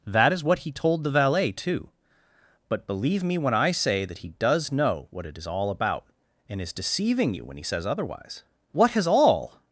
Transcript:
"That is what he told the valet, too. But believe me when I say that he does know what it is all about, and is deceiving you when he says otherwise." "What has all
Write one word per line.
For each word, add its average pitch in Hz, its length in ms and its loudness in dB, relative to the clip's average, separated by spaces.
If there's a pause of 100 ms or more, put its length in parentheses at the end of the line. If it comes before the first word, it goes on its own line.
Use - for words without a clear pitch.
"That 110 280 4
is 175 100 -4
what 175 160 2
he 156 120 -8
told 165 320 0
the 147 80 -2
valet, 143 400 2
too. - 380 -6 (800)
But - 180 -2
believe 165 360 0
me 180 140 0
when 139 160 0
I 127 180 4
say 101 340 0
that 87 140 -12
he 90 180 -10
does 143 340 2
know 123 380 0
what 87 160 -10
it 76 100 -12
is 82 100 -12
all 95 220 -2
about, 101 380 -2 (420)
and 101 140 -6
is 85 100 -8
deceiving 208 640 -2
you 64 120 -8
when 67 120 -14
he 78 80 -12
says 85 200 -4
otherwise." 123 600 -8 (260)
"What 220 220 2
has 185 160 0
all 165 520 4 (120)